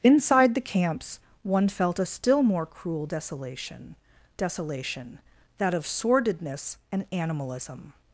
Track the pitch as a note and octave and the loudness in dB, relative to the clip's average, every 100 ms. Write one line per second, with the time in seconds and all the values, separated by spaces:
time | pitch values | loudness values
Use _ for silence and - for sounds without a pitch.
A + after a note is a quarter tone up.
0 | A#3+ D4 - C4 B3+ A#3 - F#3 F3 D#3 | 8 6 6 6 6 4 -2 0 0 -2
1 | - - _ _ G3 F#3+ G3 - F3+ F3 | -10 -18 _ _ -2 2 2 2 0 0
2 | F3+ - A#3+ C#4+ B3 F3+ E3 - F3 D#3+ | -4 -2 2 4 4 2 -2 -8 -6 -6
3 | D3+ D#3 - C#3 C3 B2+ - A#2+ - C#3 | -4 -8 -8 -10 -10 -10 -14 -14 -18 -20
4 | _ _ _ - F3+ - D3+ C3+ C3 - | _ _ _ -6 -6 -4 -8 -6 -8 -10
5 | B2 C3+ _ _ _ _ F#3+ F3 - - | -12 -18 _ _ _ _ 0 0 -4 -4
6 | A3+ C4 A#3 E3 D#3 C#3 - - _ G3 | 2 4 2 -2 -8 -10 -12 -16 _ -6
7 | - F#3 E3 D#3 C3+ B2+ - C3 E3 _ | -4 -4 -4 -4 -6 -10 -12 -16 -18 _
8 | _ | _